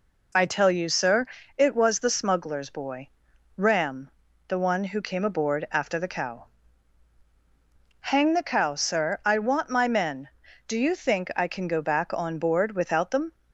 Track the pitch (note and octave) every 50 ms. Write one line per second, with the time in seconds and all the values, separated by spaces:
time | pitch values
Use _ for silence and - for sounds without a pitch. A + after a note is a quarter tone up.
0 | _ _ _ _ _ _ _ F#3 F#3 F3+ - - G3+ F#3+ F3+ F3 E3+ E3 - -
1 | F#3+ F#3 G3 A#3 B3+ - - - - - _ - C#4 C#4+ G#3+ A#3 A3+ A3+ A3 -
2 | - B3 - - - G3+ F#3 F3 - D#3 D3+ C#3+ C#3 - - D#3 C#3 C3+ B2+ B2+
3 | C3+ _ _ _ _ _ _ _ _ _ _ - F#3 A3 A3 F#3 D#3+ C#3+ C3 C3
4 | C3+ C#3 _ _ _ _ _ _ _ - F#3+ F#3 F3+ F#3 F3+ F#3 G3+ F#3+ G3 G#3+
5 | F#3+ - F#3 F3+ G3 G#3+ F3+ E3 D3+ D3 C#3+ D3 E3+ - - D#3 C#3 - - E3
6 | F3+ F3+ - E3+ C#3+ B2 A#2 B2 - _ _ _ _ _ _ _ _ _ _ _
7 | _ _ _ _ - _ _ _ _ _ _ _ _ _ _ _ _ _ _ _
8 | - - C4+ C#4 D4 D#4 D#4+ F4 E4+ - B3+ A3 F3 D3+ C#3+ D3 - - F3+ E3
9 | D3+ D#3+ G3 - - G#3 G#3+ G#3+ G#3 A#3+ C4+ D4+ D4+ - B3+ B3 B3 A#3+ A#3 G#3
10 | F3+ D#3 C#3 C3 C#3 - _ _ _ - - - _ - A3 A3+ B3 D#4 F#4 -
11 | - C4 G#3+ F#3 F3+ - - - F3+ F3 - G3 F#3 E3+ E3+ D#3+ D3 D#3+ D3+ D3+
12 | E3+ - - - E3+ E3 E3 D#3+ E3+ E3 D#3+ F3 G3+ A3 G#3+ F#3 E3+ - E3 D#3+
13 | F3+ - - C#4 D#4 E4 _ _ _ _